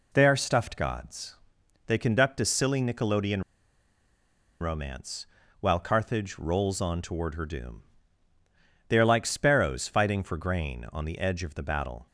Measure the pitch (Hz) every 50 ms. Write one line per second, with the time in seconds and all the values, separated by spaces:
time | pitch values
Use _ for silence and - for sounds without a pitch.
0 | _ _ _ 139 139 139 139 131 - - - 120 - - - - 80 67 60 60
1 | - - - - - - - _ - _ _ _ _ _ _ _ _ - 113 110
2 | - 120 110 113 135 135 - - 113 - - - 135 131 139 135 127 120 117 -
3 | 117 107 104 104 101 101 104 98 90 _ _ _ _ _ _ _ _ _ _ _
4 | _ _ _ _ _ _ _ _ _ _ _ _ 85 82 80 78 71 69 65 62
5 | - - - - - _ _ _ _ _ _ _ - 95 85 87 - - 110 113
6 | 107 - 123 110 101 95 - - 76 78 87 95 101 98 95 - 98 87 85 85
7 | 82 - 90 82 82 82 78 82 80 76 78 65 60 60 57 52 - _ _ _
8 | _ _ _ _ _ _ _ _ _ _ _ _ _ _ _ _ _ _ 117 113
9 | 113 113 117 117 - - - - - 147 143 131 98 73 65 - - - - 110
10 | 104 104 104 98 92 - 90 78 78 90 92 87 80 71 64 58 58 - - 76
11 | 78 78 - - 90 95 95 85 90 76 - - 71 78 76 73 69 64 62 58
12 | - _